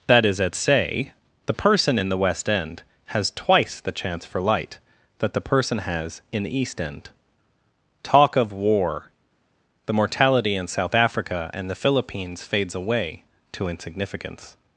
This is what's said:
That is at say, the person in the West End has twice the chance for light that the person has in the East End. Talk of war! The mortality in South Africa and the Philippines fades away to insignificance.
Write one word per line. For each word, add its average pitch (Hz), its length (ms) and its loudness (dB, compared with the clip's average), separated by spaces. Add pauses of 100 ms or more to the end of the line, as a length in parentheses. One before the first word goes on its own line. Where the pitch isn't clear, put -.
That 120 180 6
is 98 140 2
at 92 160 0
say, 117 580 0 (320)
the - 80 -2
person 185 460 2
in 95 100 0
the 95 80 0
West 92 320 0
End 87 340 -2 (240)
has - 240 -2
twice - 500 2
the 95 100 -4
chance 87 340 -6
for - 160 -4
light 98 380 -2 (400)
that 107 140 -2
the 104 80 0
person 127 380 0
has 85 420 -6 (100)
in 104 120 -4
the 110 140 -4
East 127 240 -4
End. 73 280 -8 (920)
Talk 143 320 6
of 113 180 2
war! 98 600 0 (760)
The 110 60 -4
mortality 107 640 2
in 92 120 -4
South 90 280 -2
Africa 107 580 0
and 92 160 -6
the 92 60 -4
Philippines 101 680 -2
fades 98 320 -2
away 92 500 -4 (280)
to 95 160 -4
insignificance. 85 880 -8 (200)